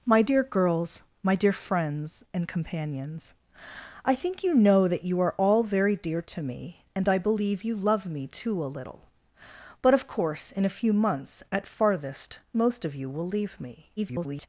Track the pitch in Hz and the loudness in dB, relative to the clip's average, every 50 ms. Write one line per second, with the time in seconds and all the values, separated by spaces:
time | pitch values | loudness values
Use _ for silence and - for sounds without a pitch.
0 | _ 247 220 220 220 269 269 269 262 262 - 196 180 175 170 165 170 165 - - | _ 6 6 6 6 4 4 2 2 2 2 2 2 4 2 0 -2 -6 -8 -12
1 | - _ _ _ - 190 190 185 208 202 196 - - - 196 175 160 147 147 151 | -14 _ _ _ 0 0 2 4 4 2 2 0 -4 -2 -2 0 0 -2 -4 -4
2 | 151 151 - - - _ - 180 170 - - 170 156 - - 160 151 151 143 135 | -6 -8 -10 -14 -18 _ -4 -4 -4 -2 -4 -4 -4 -4 -6 -6 -4 -6 -6 -6
3 | 135 151 160 160 - - - _ _ _ _ - - - - - - - - - | -8 -8 -10 -12 -14 -16 -20 _ _ _ _ -20 -20 -18 -18 -16 -18 -18 -20 -4
4 | - - 262 254 - 359 370 - - 359 339 254 208 202 196 190 190 180 175 - | 0 0 0 2 0 -4 -4 -2 0 4 6 6 8 8 8 8 6 4 2 -2
5 | - 180 180 180 180 175 - - 196 196 208 226 233 208 202 190 196 208 208 - | -2 -2 0 2 2 0 2 2 2 4 4 4 2 2 2 2 2 2 2 0
6 | - 165 160 170 170 - - 175 151 131 120 - - 175 - _ _ _ _ 190 | -2 -4 -4 -4 -6 -6 -8 -6 -6 -6 -6 -8 -10 -14 -14 _ _ _ _ 0
7 | 190 196 190 190 180 208 220 208 208 202 202 185 214 226 226 202 190 240 220 208 | 2 2 2 2 2 0 0 0 0 -2 -2 -2 -4 -6 -4 0 2 2 0 0
8 | 190 180 156 147 135 131 - - - 233 214 175 151 131 139 135 127 - - - | -2 -6 -6 -6 -8 -8 -10 -8 -6 -4 -2 -2 -4 -4 -6 -8 -12 -12 -14 -16
9 | - _ _ _ _ _ _ _ - - - - - - - _ - 262 262 - | -20 _ _ _ _ _ _ _ -20 -20 -20 -20 -20 -20 -18 _ 6 6 6 6
10 | - - - - 175 156 151 - - - - 196 196 196 - - - 226 214 208 | 2 -4 -2 -2 0 0 -2 -6 -10 -8 -2 0 0 0 0 0 0 2 2 4
11 | 220 214 160 135 139 - - - - _ - 196 - - - - 226 208 196 160 | 2 2 0 -2 -4 -8 -10 -10 -8 _ -6 -6 -6 -6 -2 2 2 2 2 0
12 | 143 135 151 - - - - - _ _ - 226 226 247 240 - - 156 139 139 | -4 -8 -10 -10 -14 -14 -16 -18 _ _ 0 2 2 2 0 0 -6 -6 -6 -6
13 | 135 131 135 156 170 180 196 208 208 202 - - 143 123 117 - - _ _ 214 | -8 -6 -6 -6 -6 -4 -2 -2 -4 -4 -6 -12 -14 -14 -14 -18 -20 _ _ -6
14 | 214 185 123 175 175 143 143 143 - | -6 -4 -4 -6 -4 -6 -8 -8 -8